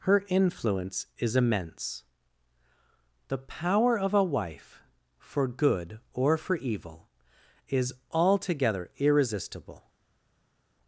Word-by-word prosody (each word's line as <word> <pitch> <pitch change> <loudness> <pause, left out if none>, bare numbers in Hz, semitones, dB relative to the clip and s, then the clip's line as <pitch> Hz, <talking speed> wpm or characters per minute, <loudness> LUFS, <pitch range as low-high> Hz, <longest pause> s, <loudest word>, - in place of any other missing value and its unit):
Her 200 +1 +5
influence 105 - 0
is 120 0 -1
immense. 105 - 0 1.2
The 135 - -2
power 200 - +1
of 195 +1 0
a 200 - +6
wife 105 - -4 0.4
for 140 -2 -2
good 110 - 0
or 145 +5 +3
for 185 +4 -1
evil 90 - -6 0.6
is 130 -1 0 0.2
altogether 160 - +2
irresistible. 140 -8 0
135 Hz, 95 wpm, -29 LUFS, -, 1.2 s, a